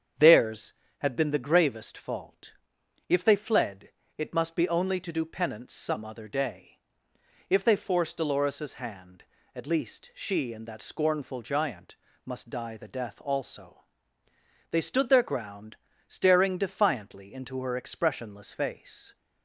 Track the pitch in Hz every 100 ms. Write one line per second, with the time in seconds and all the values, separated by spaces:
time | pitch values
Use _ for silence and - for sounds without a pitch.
0 | _ _ 151 156 113 110 - _ _ _
1 | 143 123 151 139 127 170 156 110 - -
2 | - 110 82 _ - _ _ _ _ _
3 | _ 175 220 208 - 214 110 98 - _
4 | _ - 156 165 165 - 170 170 190 185
5 | 180 160 160 - 170 110 123 - - 143
6 | 107 113 107 135 131 92 - _ _ _
7 | _ _ _ _ _ 190 233 202 - 180
8 | 165 - 156 139 143 - 147 - 123 98
9 | 90 90 - _ _ 127 127 165 120 -
10 | - - - 185 127 110 113 113 - -
11 | 156 151 135 127 110 139 151 87 92 -
12 | _ _ - 123 - 123 117 113 104 131
13 | 120 - - 135 131 - 90 - _ _
14 | _ _ _ _ _ _ _ 165 - 262
15 | 262 262 240 135 104 101 107 - _ _
16 | _ - 185 180 190 185 190 - 196 127
17 | 101 98 98 127 127 131 127 123 - -
18 | 165 - 110 101 101 - 139 - - -
19 | - _ _ _